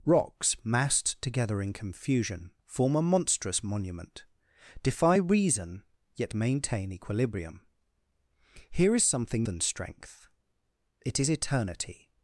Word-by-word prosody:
Rocks - - +3
massed 120 +5 +2
together 120 -6 -2
in 100 0 -5
confusion 100 - -4
form 130 +2 +1
a 155 - +3
monstrous 165 - +2
monument, 95 -4 -8 0.6
defy 165 +7 +4
reason, 165 - +2 0.3
yet - - -5
maintain 115 -4 -1
equilibrium. 100 -2 -5 1.0
Here 190 +6 +4
is 240 -3 +6
something 115 -3 +2
than 100 -7 -4
strength; - - -4 0.8
it - - 0
is 135 +3 +3
eternity. 125 - -3
115 Hz, 110 wpm, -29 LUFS, 100-140 Hz, 1.0 s, is